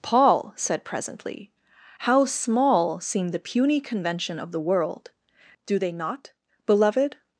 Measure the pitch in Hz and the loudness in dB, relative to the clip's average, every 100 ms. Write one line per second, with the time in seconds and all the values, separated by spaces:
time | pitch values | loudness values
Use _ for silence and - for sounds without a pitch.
0 | - 240 269 160 - - - 165 - - | 2 4 6 4 -2 -8 -4 -4 -6 -8
1 | - - - - - _ _ _ - _ | -8 -10 -12 -12 -18 _ _ _ -20 _
2 | - 269 269 - - 226 277 190 170 165 | 2 4 4 -2 -2 2 4 4 2 -4
3 | - 202 180 170 - 240 277 294 285 208 | -4 -2 -2 -4 -4 0 2 0 -2 -4
4 | 170 175 - 165 170 170 156 185 160 - | -2 -4 -6 -8 -6 -4 0 0 0 -6
5 | - _ _ _ _ _ - 202 185 170 | -16 _ _ _ _ _ -4 -2 -2 -4
6 | 165 269 - _ _ _ - 208 214 233 | -6 -8 -14 _ _ _ 0 4 4 2
7 | 277 - _ | -2 -4 _